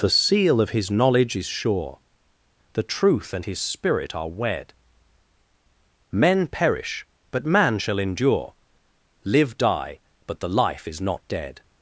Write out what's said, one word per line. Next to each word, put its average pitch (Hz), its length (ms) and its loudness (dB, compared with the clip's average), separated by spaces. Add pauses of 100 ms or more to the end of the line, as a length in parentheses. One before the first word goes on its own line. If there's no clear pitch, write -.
The 101 80 2
seal 185 500 4
of 104 120 2
his 101 180 -2
knowledge 123 460 2
is 92 100 -4
sure, 87 540 -4 (720)
the 113 80 -2
truth - 540 0
and 87 100 -6
his 95 160 -8
spirit - 560 -4
are 82 140 -6
wed; 90 420 -6 (1400)
Men 175 380 2
perish, - 580 -2 (260)
but 131 140 -4
man 156 340 2
shall 98 200 -2
endure; 98 540 0 (720)
live 123 320 2
die, 73 420 0 (260)
but - 140 -8
the 90 80 -4
life 95 400 0
is 78 140 -10
not 95 280 -6
dead. 76 340 -8 (200)